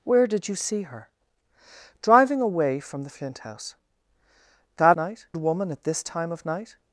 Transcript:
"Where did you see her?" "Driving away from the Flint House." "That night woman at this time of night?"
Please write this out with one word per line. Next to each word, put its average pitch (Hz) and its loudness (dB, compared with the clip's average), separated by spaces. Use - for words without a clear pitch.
"Where 247 4
did 208 -4
you 202 -6
see 208 -6
her?" 120 -16
"Driving 262 6
away 160 0
from 139 -12
the 139 -12
Flint 135 -12
House." - -16
"That 165 6
night 175 -6
woman 165 -2
at - -12
this 160 -4
time 170 -8
of 160 -12
night?" 175 -8